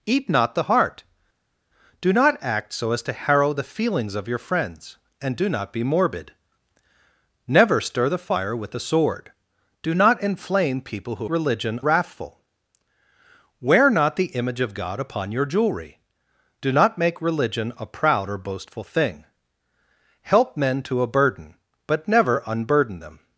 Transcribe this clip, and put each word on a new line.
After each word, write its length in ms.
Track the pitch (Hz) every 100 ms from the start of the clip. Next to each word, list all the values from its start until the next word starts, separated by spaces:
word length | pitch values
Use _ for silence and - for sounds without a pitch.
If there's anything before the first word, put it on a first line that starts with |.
"Eat 240 | - 269 269
not 260 | 143 117
the 80 | -
heart" 400 | - 240 151 - _ _ _ _ _ _ _ _ _ _
do 120 | 180
not 240 | 202 285 277
act 320 | 135 107 -
so 200 | - 113
as 100 | 117
to 100 | -
harrow 400 | - - 143 143
the 180 | 143 -
feelings 440 | - 233 175 107 101
of 120 | 101
your 120 | 120
friends, 580 | - 180 104 80 - - _ _
and 160 | 135 120
do 100 | 202
not 240 | 120 98
be 120 | 113
morbid. 500 | 123 160 180 87 78 _ _ _ _ _ _ _ _ _ _ _ -
"Never 320 | 147 220 170
stir 300 | - 127 127
the 80 | 175
fire 380 | - 90 98
with 180 | 117 104
a 60 | -
sword" 540 | - 160 143 - - _ _ _ _ _
do 100 | 156
not 260 | 170 208 240
inflame 640 | 202 190 - 196 160 131
people 360 | 135 104 120 104
who 100 | 110
religion 520 | 165 151 110 117 117
wrathful. 600 | 143 165 175 - 80 _ _ _ _ _ _ _ _ _ _ _ _ _
"Wear 300 | 123 185 277
not 240 | 196 147
the 180 | - -
image 280 | 123 120 123
of 140 | 120
God 260 | 101 87 98
upon 320 | - 107 98
your 140 | 117 139
jewelry" 520 | 180 226 98 78 _ _ _ _ _ _ _
do 100 | 135
not 280 | 135 208 170
make 220 | 170 170
religion 520 | 165 160 117 117 110 -
a 80 | 113
proud 440 | - 156 120 98
or 80 | 101
boastful 460 | 95 95 - -
thing. 400 | 104 165 135 73 _ _ _ _ _ _ _ _ _ _
"Help 360 | - 208 254 156
men 240 | 135 131
to 200 | - 123
a 40 | 123
burden, 480 | 135 139 95 78 - _ _ -
but 180 | 156 202
never 380 | 226 165 117 -
unburden 540 | 113 113 147 123 87
them." 180 | 80 78 _